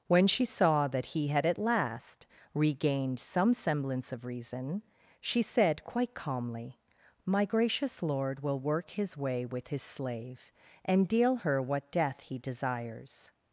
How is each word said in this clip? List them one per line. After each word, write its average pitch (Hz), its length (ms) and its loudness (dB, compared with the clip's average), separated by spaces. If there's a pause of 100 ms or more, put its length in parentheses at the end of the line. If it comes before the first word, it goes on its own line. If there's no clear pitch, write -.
When 180 200 6
she 247 180 2
saw 156 420 4
that 127 180 -2
he 151 220 -2
had 147 180 2
at 170 140 2
last 196 680 -2 (280)
regained 139 680 0
some 208 340 2
semblance 135 580 -2
of 123 120 -8
reason 127 580 -6 (400)
she - 200 0
said 180 420 2
quite - 300 -4
calmly: 120 640 -6 (480)
"My 196 200 2
gracious 233 560 0
lord 139 400 0
will 139 180 0
work 151 320 -2
his 202 260 -4
way 127 280 -2
with 123 220 -6
his 143 140 -4
slave, 127 720 -8 (340)
and 190 220 4
deal 240 280 4
her 143 240 0
what 139 300 -4
death 151 300 0
he 131 180 -8
desires." 120 920 -6 (200)